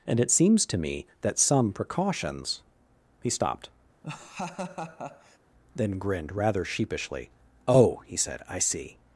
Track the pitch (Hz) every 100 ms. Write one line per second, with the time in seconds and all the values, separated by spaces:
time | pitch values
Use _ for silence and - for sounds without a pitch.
0 | - 120 - - 180 220 - 98 73 69
1 | - _ 107 - - 139 113 98 - -
2 | 196 - 78 69 65 - _ _ _ _
3 | _ _ 127 - 82 - - _ _ _
4 | 160 - - - 175 - 180 - 165 -
5 | 135 - - _ _ _ _ - 104 95
6 | 98 92 76 101 107 98 82 - 113 76
7 | - 67 60 _ _ _ - 127 101 -
8 | - - - 64 - 90 - 82 64 -
9 | _